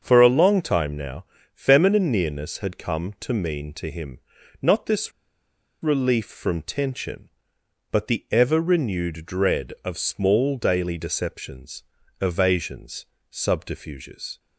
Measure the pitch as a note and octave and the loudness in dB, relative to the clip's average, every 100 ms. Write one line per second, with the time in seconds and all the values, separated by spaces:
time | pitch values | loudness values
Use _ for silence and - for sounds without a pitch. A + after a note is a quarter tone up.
0 | - B2 B2 C3 F#3 G3+ - F2+ D2+ D2 | 6 6 8 6 4 2 0 -2 -2 -4
1 | C#2 C#2+ - _ _ _ - C#3 F#3+ G#3 | -8 -10 -16 _ _ _ 4 6 6 2
2 | F3 A2 D#2+ D2 D2 - G2 - - D#2+ | 2 0 0 -2 -8 -6 -8 -8 -6 -4
3 | F2 - - A#2 E2+ D2 D2 D2 D#2+ D2+ | -4 -10 -4 -2 -2 -4 -8 -8 -10 -8
4 | D2 B1+ _ _ - _ C#3 G#3+ - G#3+ | -10 -12 _ _ -20 _ 2 2 0 -4
5 | - _ _ _ _ _ _ _ D#3 C#3+ | -4 _ _ _ _ _ _ _ -2 0
6 | B2+ A#2 - - G2 E2+ - - C#3 B2 | 2 0 -2 -4 -2 -2 -4 -4 -4 -4
7 | - - - _ _ _ _ _ _ G#2+ | -8 -10 -14 _ _ _ _ _ _ -2
8 | - A#2 _ A2+ B2 D#3+ E3 F3 A#2+ F2+ | 0 -4 _ 2 4 2 2 2 2 0
9 | F2 D#2+ D#2+ F#2 F#2+ D2+ C2 - F#2 F2 | -2 -4 -6 0 2 2 -4 -8 -8 -6
10 | - - F#2+ G#2+ C#3 C3+ G#2 F#2 F2 E2+ | -8 0 4 4 2 0 0 2 0 -4
11 | E2 - E2+ - - C2 C2+ - _ _ | -4 -4 -4 -6 -14 -14 -14 -18 _ _
12 | _ _ F#2+ E2+ F#2 F2+ - A#1+ A1+ - | _ _ -4 2 2 2 -2 -12 -14 -16
13 | - _ _ - - F2 - D#2+ D#2 C#2 | -16 _ _ -6 -2 -2 -2 -10 -10 -12
14 | - - - - _ | -14 -16 -16 -16 _